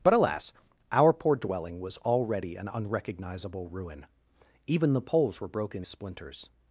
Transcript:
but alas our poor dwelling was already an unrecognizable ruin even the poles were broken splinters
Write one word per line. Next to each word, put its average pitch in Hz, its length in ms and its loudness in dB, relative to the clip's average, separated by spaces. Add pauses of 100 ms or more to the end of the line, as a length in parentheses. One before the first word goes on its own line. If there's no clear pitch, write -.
but 196 120 8
alas 147 360 2 (400)
our 147 220 8
poor 151 220 2
dwelling 87 440 -4
was 92 200 -8
already 110 560 0
an 95 120 -8
unrecognizable 95 1000 -6
ruin 85 400 -10 (580)
even 156 280 2
the 127 80 2
poles 139 380 2
were 98 80 -6
broken 104 400 -4
splinters - 640 -12 (200)